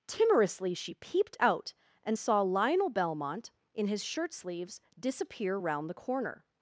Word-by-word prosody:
Timorously 205 - +4
she 170 0 -6
peeped 425 +7 -1
out, 475 +1 +3 0.3
and 220 0 0
saw 220 -1 +3
Lionel 220 - +3
Belmont, 165 - -2 0.2
in 210 -2 -1
his 205 -1 -1
shirt 330 - -3
sleeves, 180 - -8 0.2
disappear 250 - -3
round 160 -4 -2
the 175 - -8
corner. 255 +1 -4
210 Hz, 145 wpm, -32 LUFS, -, 0.3 s, Timorously